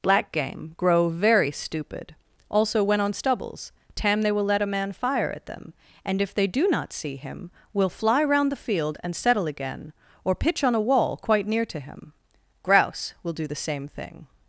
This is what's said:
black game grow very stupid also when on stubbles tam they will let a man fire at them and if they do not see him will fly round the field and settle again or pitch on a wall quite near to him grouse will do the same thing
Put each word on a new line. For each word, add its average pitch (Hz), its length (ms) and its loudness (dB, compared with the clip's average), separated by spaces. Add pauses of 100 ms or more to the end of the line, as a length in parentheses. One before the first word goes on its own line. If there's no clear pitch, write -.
black 196 300 2
game 156 460 -6
grow 170 320 4
very 175 420 2
stupid - 640 -8 (360)
also 214 320 2
when 208 160 2
on 202 140 0
stubbles - 580 -4 (240)
tam 208 260 0
they 214 100 2
will 208 120 0
let 202 180 2
a 202 60 0
man 196 240 -2
fire 247 420 -2
at - 140 -10
them - 280 -12 (300)
and 190 160 0
if 202 140 -2
they 196 140 2
do 269 200 0
not 180 240 0
see 139 240 -6
him 139 360 -12 (200)
will 190 180 2
fly 233 340 2
round 285 280 2
the 277 40 -4
field 156 480 -2
and 175 120 -4
settle 226 300 2
again 139 480 -8 (300)
or 185 120 2
pitch - 280 0
on 247 120 4
a 220 40 4
wall 214 360 2
quite 208 300 2
near 220 180 0
to 160 160 -6
him 147 320 -14 (520)
grouse - 500 2 (100)
will 170 100 -4
do 151 140 -4
the 147 80 -6
same 143 320 -6
thing - 380 -12 (220)